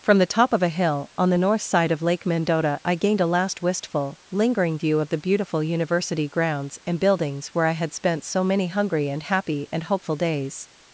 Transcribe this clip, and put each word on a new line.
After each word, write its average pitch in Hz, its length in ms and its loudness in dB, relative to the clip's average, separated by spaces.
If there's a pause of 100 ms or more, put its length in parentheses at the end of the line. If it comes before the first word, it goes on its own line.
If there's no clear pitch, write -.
From 202 160 6
the 185 80 6
top 233 260 2
of 185 120 2
a 175 40 2
hill 156 480 0
on 185 140 2
the 180 80 4
north 196 240 2
side 165 320 0
of 156 100 0
Lake 170 220 0
Mendota 160 640 0
I 180 80 0
gained 202 260 0
a 175 60 4
last 180 340 0
wistful, 151 580 -4 (120)
lingering 190 480 0
view 151 200 2
of 151 120 -2
the 160 80 -2
beautiful 180 440 -2
University 165 640 -2
grounds 147 600 -2
and 175 120 -2
buildings 156 500 0
where 165 180 0
I 160 60 2
had 160 200 -4
spent 165 320 -2
so - 180 -2
many 190 260 0
hungry 170 420 0
and 147 120 -4
happy 156 480 -4
and 165 140 -4
hopeful 185 320 -2
days. 147 540 -4 (240)